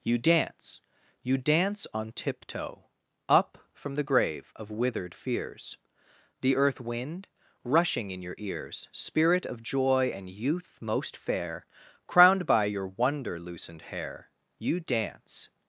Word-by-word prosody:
You 120 +1 +2
dance! 165 +7 +2 0.4
You 130 +1 +2
dance 170 +10 +2
on 110 +1 -5
tiptoe! - - -6 0.4
Up - - +5 0.2
from 140 -1 -7
the 150 - +1
grave 130 - +1
of 110 -1 -10
withered 110 -5 -2
fears, - - -5 0.6
The 130 0 +3
earth 140 0 +3
wind, 125 - -5 0.4
rushing 130 - +3
in 95 -1 -6
your 90 0 -7
ears, 105 -2 -6
Spirit 170 +3 +3
of 115 -2 -7
joy 130 +1 +2
and 95 -1 -9
youth, 145 - -3
most - - -2
fair, - - -4 0.4
Crowned 180 +1 +8
by 110 - +5
your 100 -2 -2
wonder 125 0 -1
loosened 85 -1 -10
hair; - - -8 0.3
You 175 - 0
dance! 120 -10 -3
130 Hz, 135 wpm, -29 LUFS, 105-155 Hz, 0.6 s, Crowned